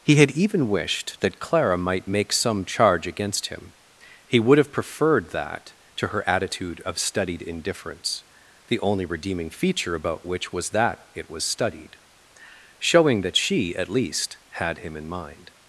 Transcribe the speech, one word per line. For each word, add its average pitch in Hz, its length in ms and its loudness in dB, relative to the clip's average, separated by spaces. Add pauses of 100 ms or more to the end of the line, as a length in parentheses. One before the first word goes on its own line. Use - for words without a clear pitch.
He 151 120 6
had 143 160 8
even 175 360 0
wished - 540 -2
that 98 180 0
Clara 120 380 2
might 90 300 -2
make 101 260 0
some 104 320 0
charge 92 400 4
against 101 420 -6
him, - 260 -14 (520)
he 123 140 4
would 123 180 8
have 147 140 4
preferred 131 600 0
that 78 420 -8 (240)
to - 100 -2
her 104 220 -2
attitude 92 520 -2
of - 180 -6
studied 90 420 -4
indifference, 82 840 -8 (440)
the 120 120 0
only 98 240 0
redeeming 85 460 -4
feature 175 460 -2
about 80 280 -4
which 90 300 -6
was 90 160 -4
that 107 460 0
it 80 140 -12
was 80 140 -8
studied, - 540 -6 (800)
showing 147 440 6
that 90 140 -2
she, 113 400 0
at 87 140 -4
least, 104 480 -2 (120)
had 85 280 -4
him 80 180 -12
in 78 120 -10
mind. 85 440 -12 (160)